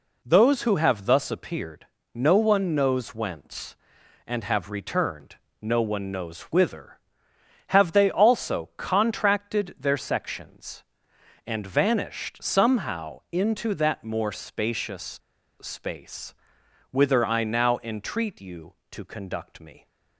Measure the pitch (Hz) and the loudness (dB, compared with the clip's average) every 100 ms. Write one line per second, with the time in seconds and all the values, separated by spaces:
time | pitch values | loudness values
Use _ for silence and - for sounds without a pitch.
0 | _ _ 120 175 254 285 240 175 151 107 | _ _ 4 6 6 4 0 4 4 2
1 | 98 135 - 113 - 165 82 78 - _ | 4 2 2 -8 -6 -6 -6 -10 -20 _
2 | _ 117 139 196 220 202 190 147 135 131 | _ 0 4 6 4 2 2 2 2 0
3 | - 110 104 80 _ - - - _ _ | -4 -4 -4 -4 _ -14 -14 -16 _ _
4 | _ _ - 120 - 110 92 104 - 180 | _ _ -6 -6 0 0 0 -8 -4 -2
5 | 139 76 71 - _ _ 110 120 110 104 | -2 -6 -18 -20 _ _ -2 0 0 -2
6 | 98 95 87 82 - 170 185 78 - - | -2 -6 -6 -10 -2 0 0 -2 -16 -20
7 | _ _ _ _ _ _ _ 196 180 202 | _ _ _ _ _ _ _ 4 4 4
8 | 202 - 220 247 - 92 82 - - 190 | 2 6 6 6 0 -4 -4 -10 0 2
9 | 226 - 202 202 _ 208 185 - 139 139 | 2 2 0 0 _ -4 -4 -4 -2 -2
10 | - 120 - - 78 - - - _ _ | 0 -4 -4 -12 -12 -16 -16 -16 _ _
11 | _ _ - _ - 110 95 120 190 226 | _ _ -20 _ -6 -4 0 0 2 0
12 | 82 - - - - - 233 247 143 87 | -2 -8 -12 -8 0 2 4 2 -2 -6
13 | 80 67 _ 175 208 214 226 165 151 - | -8 -12 _ -2 0 -2 -4 0 -2 -2
14 | 113 110 107 - - - 110 117 - 95 | -4 -2 -2 -4 -10 -4 -2 -2 -6 -8
15 | - - _ _ _ _ - - 95 80 | -12 -14 _ _ _ _ -16 -8 -8 -8
16 | - - - _ _ _ _ _ _ 131 | -12 -16 -16 _ _ _ _ _ _ 2
17 | 139 127 107 113 110 117 123 120 113 107 | 4 4 2 0 0 2 2 0 -4 -8
18 | - 226 226 - 95 87 80 _ _ - | -4 -4 -4 -6 -12 -10 -12 _ _ -12
19 | 95 95 98 90 - - 80 - _ _ | -10 -10 -6 -8 -8 -18 -20 -20 _ _
20 | _ | _